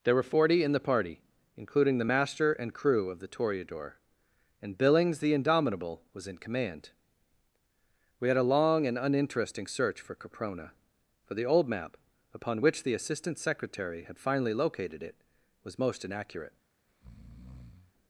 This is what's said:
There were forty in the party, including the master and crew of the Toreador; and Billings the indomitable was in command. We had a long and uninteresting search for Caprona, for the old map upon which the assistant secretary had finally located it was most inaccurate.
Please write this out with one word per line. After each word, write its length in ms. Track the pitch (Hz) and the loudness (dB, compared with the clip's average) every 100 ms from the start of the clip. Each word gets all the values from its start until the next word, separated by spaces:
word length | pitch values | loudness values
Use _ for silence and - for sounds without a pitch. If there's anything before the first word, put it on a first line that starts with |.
There 120 | - | 4
were 160 | 127 123 | 4 4
forty 320 | 156 160 175 | 4 6 4
in 80 | 147 | 4
the 80 | 143 | 0
party, 420 | - 123 87 78 _ _ _ | 2 0 0 -8 _ _ _
including 440 | - 107 143 139 127 | -16 -2 4 4 4
the 120 | 117 | 2
master 440 | 131 139 - 151 | 2 0 0 0
and 200 | 156 120 | 0 -6
crew 380 | - 143 117 92 | 0 2 2 0
of 80 | 87 | -6
the 80 | 95 | -12
Toreador; 720 | - 113 98 85 82 73 - _ _ _ _ _ _ | -4 -2 -2 -6 -10 -10 -14 _ _ _ _ _ _
and 160 | 104 95 | -12 2
Billings 420 | 135 156 175 151 | 4 6 4 0
the 140 | 151 | 0
indomitable 720 | 147 131 165 139 95 87 82 _ | 2 2 2 2 -2 -6 -10 _
was 120 | 98 | -14
in 140 | 92 87 | -12 -12
command. 520 | - 123 110 78 - _ _ _ _ _ _ _ _ _ _ _ _ _ | -6 -4 -4 -6 -16 _ _ _ _ _ _ _ _ _ _ _ _ _
We 80 | 123 | 0
had 80 | 131 | 2
a 120 | 127 | 4
long 380 | 139 160 160 139 | 4 4 4 2
and 100 | 120 | 0
uninteresting 720 | 135 139 143 123 104 - 98 | 2 2 2 0 -2 -6 -8
search 320 | - 117 - | -2 -2 -2
for 160 | - | -12
Caprona, 560 | - - - 107 87 80 _ _ _ _ _ | -14 -14 -8 -8 -8 -14 _ _ _ _ _
for 100 | _ | _
the 100 | 104 | -4
old 220 | 120 165 139 | 4 4 4
map 300 | 104 82 - _ _ _ | -2 -6 -14 _ _ _
upon 300 | - - 110 | -8 -4 4
which 220 | 147 - | 4 4
the 100 | 135 | -2
assistant 460 | 107 - 151 - - | -2 -4 -6 -6 -4
secretary 640 | - 147 110 - 90 82 | -4 -4 -6 -6 -8 -8
had 180 | - 87 | -12 -6
finally 340 | 131 135 120 | -2 0 0
located 480 | 110 156 - 90 78 | 0 0 -2 -8 -8
it 140 | 80 - _ _ _ _ | -12 -14 _ _ _ _
was 140 | - - | -14 -2
most 260 | 131 - | -2 -2
inaccurate. 480 | 92 101 104 85 76 _ _ _ _ _ - - 58 - 62 64 60 - _ _ | -8 -8 -8 -10 -12 _ _ _ _ _ -20 -20 -20 -18 -18 -18 -20 -20 _ _